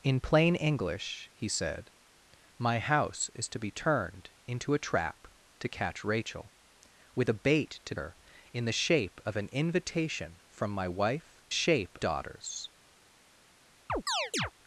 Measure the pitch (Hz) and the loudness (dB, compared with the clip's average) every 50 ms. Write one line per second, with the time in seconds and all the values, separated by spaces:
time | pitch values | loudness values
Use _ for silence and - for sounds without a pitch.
0 | - 139 131 127 - - - 156 160 170 175 - - 151 151 123 101 85 78 - | 4 4 2 2 4 6 6 6 8 6 4 4 2 2 2 2 0 -2 -2 -4
1 | - - - - - - - - 113 101 - - 92 78 71 - - - - - | -6 -8 -8 -10 -12 -16 -10 -6 -4 -2 -2 0 0 -2 -4 -4 -10 -14 -20 -20
2 | - - - - - - - - - - - - 120 117 117 117 - - 151 147 | -20 -20 -20 -20 -20 -20 -20 -20 -20 -20 -8 -2 0 2 2 2 2 2 2 2
3 | 117 85 92 - - - - - 110 - - - - 101 - - - 160 151 123 | 2 0 -2 -4 -6 -6 -4 -8 -8 -6 -6 -6 -6 -6 -6 -2 0 2 2 2
4 | 95 87 95 98 - - - - - - 123 123 - - 143 143 - - - 98 | 0 -2 -6 -12 -16 -18 -20 -18 -10 -8 -6 -4 0 0 0 0 0 2 0 2
5 | 80 78 - - - - - - - - - - - 123 - - 104 87 - - | 2 0 -6 -8 -18 -20 -20 -20 -20 -20 -14 -8 -8 -6 -4 -2 -4 -4 -4 -4
6 | - 101 107 113 107 - - 82 - - _ _ - - - - - - - - | -2 0 0 0 0 -4 -8 -10 -14 -14 _ _ -20 -20 -20 -20 -20 -20 -20 -20
7 | - - - 127 123 127 113 101 - 135 151 156 - - - - - - - - | -20 -6 -2 0 2 2 2 2 4 4 4 4 4 0 -8 -14 -10 -8 -6 -6
8 | 71 85 - - - - - - - - - 123 120 113 107 - - - 175 147 | -6 -8 -12 -18 -20 -20 -20 -20 -20 -8 -6 -2 0 0 0 0 2 4 4 4
9 | 104 87 - - - 107 101 107 101 - - 131 156 170 165 180 - - - 165 | 2 -2 -6 -6 -8 -4 -4 -4 -4 -2 -2 0 0 2 0 -2 -2 0 -2 -2
10 | 160 156 - - 87 80 85 - - - - - 120 104 104 98 92 90 87 95 | -2 -2 -4 -6 -8 -10 -12 -18 -20 -20 -4 -4 -2 -2 0 -2 -2 -2 0 2
11 | 101 110 131 160 - - - - - - - - - 180 165 127 92 - - - | 2 2 2 -2 -6 -12 -20 -20 -10 -4 -2 0 4 4 4 4 2 -4 -6 -2
12 | - 90 78 69 - - - - - - - - - - - - - - - - | 0 0 0 0 -4 -8 -12 -12 -12 -10 -10 -10 -12 -14 -16 -20 -20 -20 -20 -20
13 | - - - - - - - - - - - - - - - - - - - - | -20 -20 -20 -20 -20 -20 -20 -20 -20 -20 -20 -20 -20 -20 -20 -20 -8 -4 -4 -4
14 | - - 880 740 571 453 - 254 170 - - _ - | -2 -2 -2 -2 -2 -2 -4 -4 -4 -6 -8 _ -20